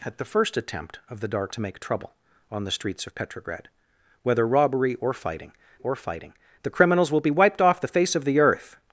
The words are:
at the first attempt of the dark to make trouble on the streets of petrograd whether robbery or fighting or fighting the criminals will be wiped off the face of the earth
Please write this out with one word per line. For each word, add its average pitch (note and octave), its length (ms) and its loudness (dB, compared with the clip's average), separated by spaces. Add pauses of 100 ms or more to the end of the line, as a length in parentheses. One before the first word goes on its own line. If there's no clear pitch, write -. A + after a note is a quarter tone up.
at - 140 -10
the C3 80 -6
first - 320 0
attempt - 420 -8 (100)
of A2 100 -14
the G#2+ 80 -6
dark G2 260 -4
to - 100 -10
make G2 180 -6
trouble - 360 -6 (360)
on G#2 140 -6
the F#2+ 60 -6
streets - 340 -6
of - 80 -14
petrograd - 560 -10 (540)
whether A#2+ 240 2
robbery C3 480 2
or B2+ 180 -4
fighting D#2 400 -8 (240)
or C3+ 180 -6
fighting E2+ 380 -10 (280)
the C3+ 80 -4
criminals F3 400 4
will D3+ 100 4
be D3 100 2
wiped G3 300 2
off F3+ 220 4
the - 60 -4
face F3 280 0
of D3 80 -2
the C#3 160 2
earth - 380 4 (160)